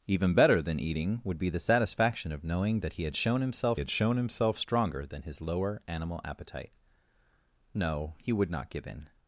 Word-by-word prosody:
Even 95 -2 +2
better - - +8
than 80 -3 -3
eating 80 +8 -2
would 90 -4 -4
be 90 +3 -1
the 85 0 -3
satisfaction 115 -3 +3
of 75 -2 -9
knowing 95 +7 0
that 95 - -5
he 85 - -6
had 75 -3 -4
shown 120 - +2
himself 125 -2 0
had - - -4
shown 115 +3 +2
himself 115 -2 0
stronger 95 - 0
than 70 0 -12
his 75 -1 -6
lower 95 +6 -3
animal 85 0 -6
appetite. - - -11 1.0
No; 80 -5 -3
he 120 - -1
would 100 -5 +1
not 75 -7 -6
give - - -9
in. - - -13
90 Hz, 195 wpm, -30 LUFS, 80-110 Hz, 1.0 s, better